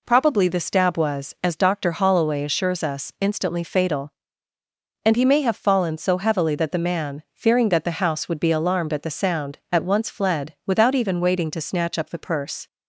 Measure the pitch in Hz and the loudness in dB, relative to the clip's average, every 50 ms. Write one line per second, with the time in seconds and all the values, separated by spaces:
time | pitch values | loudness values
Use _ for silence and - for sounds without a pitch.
0 | _ - 240 262 - 302 247 214 185 180 175 175 - - - 190 185 180 165 - | _ 2 0 4 4 4 2 4 2 2 0 -2 -4 0 0 2 2 2 2 0
1 | 160 147 143 139 139 - - _ - 175 165 _ 190 185 202 _ - 175 165 - | -2 0 -2 -4 -8 -10 -10 _ -4 -4 0 _ 0 0 0 _ -2 -2 0 2
2 | 202 190 190 175 160 151 151 143 143 147 - - 190 185 185 170 - 147 139 139 | 2 2 4 4 2 2 0 -2 -2 -4 -4 -2 0 -2 -2 -2 -4 -4 -4 -6
3 | - - _ _ 196 202 208 - - 180 - 170 170 - - 185 180 180 165 139 | -10 -12 _ _ -2 -2 -2 -2 -4 -2 -2 -4 -6 0 0 0 2 2 0 -4
4 | 139 147 _ _ _ _ _ _ _ _ _ _ _ _ _ _ _ _ _ _ | -4 -10 _ _ _ _ _ _ _ _ _ _ _ _ _ _ _ _ _ _
5 | _ 220 226 233 254 262 277 302 285 247 202 - - 208 196 190 180 165 160 156 | _ 2 2 4 4 4 4 4 2 0 -2 0 0 2 2 2 2 0 -2 -4
6 | - - 180 185 190 220 214 190 165 160 151 147 165 151 - 170 170 175 180 170 | 0 -2 -2 0 0 0 0 2 2 0 2 0 -2 -2 -2 -2 -2 -2 -2 -2
7 | 151 143 139 147 - _ _ _ - 226 233 247 240 208 175 160 - 180 160 - | -4 -6 -8 -10 -14 _ _ _ 2 2 4 4 4 2 2 0 0 -2 -4 0
8 | 196 170 156 - - - 170 151 - 160 160 156 160 175 185 180 165 151 156 143 | 0 -2 0 -2 -4 -6 -4 0 2 0 2 2 2 0 0 0 -2 -2 -4 -4
9 | - 160 - - - 185 175 156 143 139 143 _ _ _ - 165 175 180 196 214 | -4 -6 -4 -2 -2 -2 0 -2 -4 -6 -10 _ _ _ -2 0 0 0 0 0
10 | 220 - - - 202 190 170 147 143 151 _ _ _ - 190 196 220 254 262 262 | -2 -4 -4 -2 0 0 0 -2 -4 -8 _ _ _ -2 2 4 4 4 2 0
11 | 226 202 180 175 175 180 185 170 165 156 - 170 - - - 175 170 170 - - | 0 0 0 0 0 0 0 0 -2 -4 -4 -6 -6 -4 -2 -2 -2 -2 -2 -4
12 | 151 _ - 160 - - 170 147 139 - - - - _ _ _ _ | -6 _ -8 -12 -4 -4 -4 -4 -4 -6 -10 -12 -14 _ _ _ _